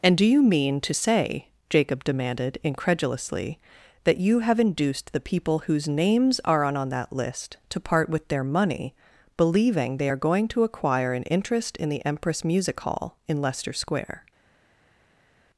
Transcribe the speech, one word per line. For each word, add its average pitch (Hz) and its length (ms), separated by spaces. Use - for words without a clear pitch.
"And 180 140
do 196 80
you 262 160
mean 143 400
to - 120
say," - 560
Jacob 139 360
demanded 127 580
incredulously, 131 960
"that 165 140
you 214 220
have 226 200
induced 151 520
the 143 80
people 160 400
whose 151 280
names 214 580
are 156 180
on 143 120
on 135 140
that 127 220
list - 460
to 185 100
part 165 280
with 160 200
their 139 160
money, 143 500
believing 165 600
they 139 120
are 135 100
going 185 320
to 226 140
acquire 127 500
an 123 100
interest 233 540
in 165 100
the 147 160
Empress 147 400
Music 180 340
Hall - 480
in 151 140
Leicester 135 340
Square?" - 520